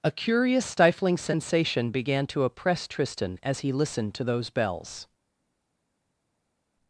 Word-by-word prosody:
A 155 - +3
curious, 250 +7 +2
stifling 175 +1 +4
sensation 155 -6 0
began 135 +2 0
to 140 - -1
oppress 160 +7 -1
Tristan 100 -10 -4
as 135 -1 -2
he 140 -2 -2
listened 120 -7 -2
to 135 - -5
those 120 -2 -2
bells. 110 -8 -4
140 Hz, 120 wpm, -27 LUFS, 120-170 Hz, -, stifling